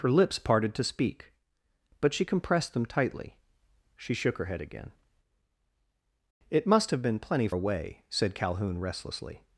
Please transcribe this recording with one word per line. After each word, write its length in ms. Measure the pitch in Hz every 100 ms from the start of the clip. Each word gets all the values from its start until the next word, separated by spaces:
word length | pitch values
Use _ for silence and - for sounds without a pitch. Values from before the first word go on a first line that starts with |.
Her 80 | 123
lips 300 | 147 196 -
parted 360 | - 110 107 113
to 60 |
speak, 520 | 123 - 123 - - _ _ _ _ _ _ _
but 140 | 147
she 100 | -
compressed 480 | 185 185 - 170 -
them 140 | 127 117
tightly. 520 | - 131 - - _ _ _ _ _ _ _
She 160 | -
shook 240 | 120 127 -
her 80 | 90
head 160 | 87
again. 300 | 85 - - _ _ _ _ _ _ _ _ _ _ _ _ _ _ _ _
"It 160 | 156 190
must 240 | 220 -
have 120 | 139
been 180 | 123 110
plenty 300 | - 151 107
away," 520 | 90 98 95 85 - _
said 280 | - 104 -
Calhoun 420 | 90 92 101 87
restlessly. 720 | 92 - - - - - _